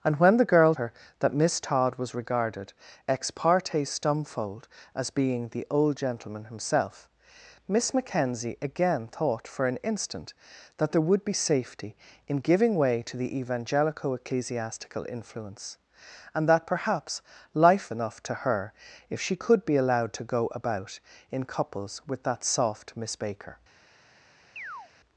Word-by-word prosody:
And 155 -1 +2
when 185 +5 +9
the 250 - +6
girl 165 -5 +8
her 120 -5 -5 0.3
that - - +2
Miss 160 +3 +3
Todd 130 -3 +1
was 125 -2 -6
regarded, 115 -5 -3 0.4
ex 130 -1 0
parte 165 -3 +2
Stumfold, 140 -8 -3 0.3
as 130 -2 -3
being 125 -3 -1
the 120 +1 -7
old 145 -1 +3
gentleman 110 -5 -6
himself, 110 -2 -2 0.6
Miss 225 +5 +2
Mackenzie 135 - -1
again 145 -3 0
thought 120 -3 -2
for 135 - -2
an 125 0 -1
instant 215 -2 -5 0.4
that 155 -1 0
there 165 - +4
would 195 +5 +3
be 205 - -2
safety 125 - -1 0.3
in 145 - -1
giving 180 - +4
way 125 -6 +3
to 125 - -9
the 125 0 -2
evangelico 135 +3 -1
ecclesiastical 125 -2 -5
influence, 110 -3 -11 0.6
and 155 0 +1
that 165 0 +5
perhaps 180 -1 -2 0.3
life 170 - +7
enough 115 -1 -5
to - - -5
her - - -2 0.4
if - - -6
she 190 - -1
could 230 +1 +4
be 150 -3 +3
allowed 120 -4 +2
to 125 - -8
go 115 0 0
about 115 -5 -5 0.3
in 130 0 -4
couples 100 -5 -6
with 130 -1 -7
that 125 -3 -2
soft 110 +1 0
Miss 115 -1 -5
Baker. 100 -2 -9
130 Hz, 145 wpm, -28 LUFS, 115-160 Hz, 0.6 s, when